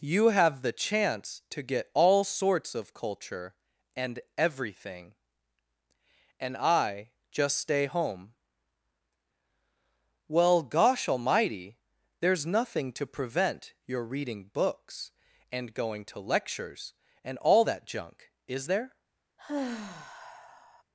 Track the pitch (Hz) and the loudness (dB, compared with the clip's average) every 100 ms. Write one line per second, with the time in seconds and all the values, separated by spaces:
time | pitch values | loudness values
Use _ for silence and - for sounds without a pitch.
0 | 143 180 226 202 170 139 123 - - 214 | 2 4 6 6 4 4 -4 -2 -2 2
1 | 196 107 - - _ - 127 127 - 139 | 2 0 -8 -16 _ -12 -4 -4 0 4
2 | 175 196 202 - 196 175 - 117 104 - | 6 6 2 0 2 2 0 -8 -10 -8
3 | 113 101 - 95 90 _ _ _ _ - | -8 -8 -10 -10 -10 _ _ _ _ -6
4 | 127 117 - - 165 135 117 - 101 90 | -6 -6 -10 0 0 0 -6 -6 -12 -12
5 | 87 _ _ _ _ _ _ _ _ _ | -16 _ _ _ _ _ _ _ _ _
6 | _ _ _ _ 131 120 143 170 113 101 | _ _ _ _ -8 -2 2 2 0 -4
7 | 113 _ _ - 143 - - 143 139 170 | -12 _ _ -2 0 -2 0 0 2 0
8 | 147 92 101 _ _ _ _ _ _ _ | -2 -4 -14 _ _ _ _ _ _ _
9 | _ _ _ _ _ _ _ _ _ _ | _ _ _ _ _ _ _ _ _ _
10 | _ _ _ 156 175 175 135 151 226 262 | _ _ _ 2 6 4 2 4 4 4
11 | - 131 120 185 208 101 92 _ _ _ | -2 0 2 2 2 -4 -10 _ _ _
12 | _ _ 180 180 147 202 247 165 135 - | _ _ 0 0 0 0 0 -4 -4 -6
13 | 139 - 123 135 185 85 - _ - 127 | -8 -4 -4 0 -2 -2 -14 _ -6 -6
14 | 117 139 131 107 98 139 185 - - - | -4 -6 -6 -8 -6 -2 -2 -2 -14 -14
15 | - _ _ _ _ 127 120 107 113 104 | -14 _ _ _ _ -8 -8 -6 -4 -6
16 | 101 107 98 175 - - 85 71 - _ | -10 -12 -2 -2 -2 -10 -10 -12 -18 _
17 | _ _ - 131 151 214 190 95 - 110 | _ _ -12 -2 6 6 6 -2 -6 -8
18 | 85 - - _ - 131 135 196 262 _ | -8 -18 -20 _ -8 -8 -2 -4 -4 _
19 | _ _ _ _ - 294 254 233 202 170 | _ _ _ _ -6 -4 -4 -6 -10 -14
20 | 147 - - - - - - - _ | -16 -18 -18 -20 -20 -20 -20 -20 _